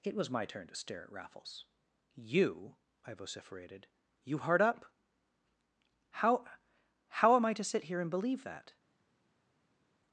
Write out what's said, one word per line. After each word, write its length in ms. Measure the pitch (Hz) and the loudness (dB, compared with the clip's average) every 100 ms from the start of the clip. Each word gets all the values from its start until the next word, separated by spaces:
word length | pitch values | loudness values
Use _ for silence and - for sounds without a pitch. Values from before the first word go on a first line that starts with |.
It 120 | 202 | -6
was 160 | 196 151 | -4 -2
my 140 | 123 | -2
turn 220 | 101 104 82 | -4 -8 -12
to 60 | |
stare 280 | - - 92 | -12 -10 -12
at 100 | - | -10
Raffles. 540 | 98 82 - - - - _ _ _ _ | -14 -14 -16 -18 -18 -20 _ _ _ _
"You?" 640 | - 110 156 156 82 107 - _ _ | -20 -2 2 2 0 -14 -20 _ _
I 80 | - | -16
vociferated. 760 | 104 98 104 - 92 90 98 - _ _ _ | -12 -12 -12 -12 -16 -14 -18 -20 _ _ _
"You 140 | - 143 | -8 -4
hard 240 | 127 175 | 2 4
up? 240 | 214 233 - _ _ _ _ _ _ _ _ _ _ _ _ | 4 2 -12 _ _ _ _ _ _ _ _ _ _ _ _
How 360 | - 214 247 - - _ _ _ _ _ | 0 4 4 0 -20 _ _ _ _ _
How 280 | - 220 247 | 4 8 8
am 80 | |
I 80 | 220 | 4
to 120 | 214 | 0
sit 220 | 196 220 | -2 -2
here 160 | 151 180 | -2 -2
and 80 | 170 | 0
believe 360 | 180 240 262 | -2 -2 -4
that?" 300 | - 156 - _ _ _ _ _ _ _ _ _ _ _ _ _ _ | -6 -14 -16 _ _ _ _ _ _ _ _ _ _ _ _ _ _